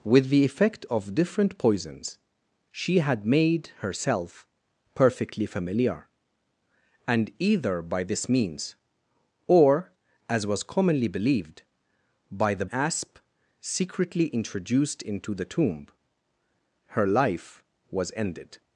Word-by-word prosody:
With 130 +4 +6
the 140 0 +6
effect 200 +11 +1
of 105 -5 -3
different 190 - +1
poisons 105 -7 -1 0.5
she 180 +2 +1
had 130 - 0
made 160 +7 +3
herself 85 -1 -3 0.5
perfectly - - +2
familiar; 95 -2 -2 1.0
and 115 -3 +1
either 165 - +1
by 90 +2 -3
this 90 - -3
means, 115 - -1 0.7
or, 155 -1 +6 0.4
as 115 -3 -1
was 100 -1 -1
commonly 165 -11 +2
believed, 95 - -1 0.7
by 100 +1 +1
the 100 +1 -4
asp 145 +6 -2 0.4
secretly 180 -2 -1
introduced 120 +5 -1
into 105 0 -6
the - - -5
tomb, 75 -1 -2 1.0
her - - 0
life - - 0 0.3
was 90 -2 -2
ended. 100 -7 -7
120 Hz, 110 wpm, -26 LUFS, 100-160 Hz, 1.0 s, With